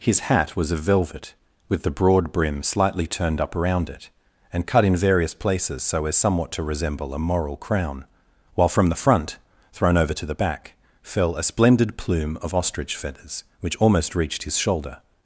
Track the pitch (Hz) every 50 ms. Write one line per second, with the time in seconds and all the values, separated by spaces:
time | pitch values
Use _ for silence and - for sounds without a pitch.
0 | - 120 98 - - - 135 95 76 - - 92 82 76 85 78 78 98 98 98
1 | 87 78 - 76 - - - _ _ _ _ _ _ _ 98 85 - 90 71 -
2 | 95 92 95 92 87 71 - 87 80 76 73 73 71 - - 101 95 98 - 90
3 | 85 - - - 92 82 78 76 76 - - 85 85 90 92 90 82 - 69 -
4 | - - _ _ _ _ _ _ _ _ - 87 90 - - 120 104 98 92 85
5 | 95 98 95 90 82 80 - _ - 104 95 90 - - 69 64 - - - 80
6 | 76 78 76 - - 104 95 85 80 - - - 80 76 76 73 82 76 76 67
7 | 73 67 67 73 80 85 87 87 78 73 71 - - - 107 98 87 76 67 67
8 | 65 _ _ _ _ _ _ _ _ _ _ - 87 85 - 113 95 85 82 -
9 | - 135 123 87 76 - - - _ _ _ _ _ _ _ - 101 90 87 85
10 | 80 73 - - - 73 76 - 104 87 73 - _ - _ _ _ _ _ _
11 | _ - - 104 90 82 82 - - - - - 113 120 123 113 120 107 - -
12 | - - 90 82 76 76 80 - - 85 - 90 87 - - - 71 - - -
13 | - 73 67 - - - - - _ _ _ _ - 85 - - 110 110 104 85
14 | 80 - - 87 80 76 - - - - - - - 110 95 80 69 65 64 -
15 | _ _ _ _ _